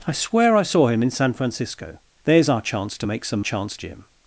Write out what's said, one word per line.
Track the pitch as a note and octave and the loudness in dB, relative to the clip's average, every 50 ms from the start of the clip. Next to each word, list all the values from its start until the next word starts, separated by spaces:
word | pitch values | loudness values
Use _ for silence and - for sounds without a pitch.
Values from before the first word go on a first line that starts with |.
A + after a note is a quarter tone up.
| - | -6
I | - C#3+ | -6 -6
swear | - - - - A3+ A#3 A#3 A3 | -6 -4 -2 2 2 4 6 4
I | G#3 F3+ | 4 2
saw | - - F3 C#3+ | 2 4 4 4
him | A#2 A#2 A2 A#2 | 4 4 2 0
in | C3 | 0
San | B2 - C3+ C3 A#2 | 0 0 0 0 0
Francisco. | - C3+ B2 A2 - B2 - - - - D#2+ - - _ _ _ _ _ | -2 -4 -4 -4 -6 -8 -8 -8 -14 -14 -16 -16 -18 _ _ _ _ _
There's | - D#3+ E3 D#3 D3 | 4 4 6 6 4
our | C3 A2 | 0 0
chance | - - - G#2 G2 G#2 - | -2 -4 -4 -4 -6 -6 -6
to | - - | -6 -6
make | G2+ G#2+ A2+ - | -4 -4 -6 -6
some | - A#2 G#2 | -4 -4 -4
chance, | G2+ - - G2+ G2 G#2 - | -4 -4 -4 -6 -6 -6 -10
Jim." | - - - - - - _ _ _ _ | -12 -12 -14 -14 -16 -20 _ _ _ _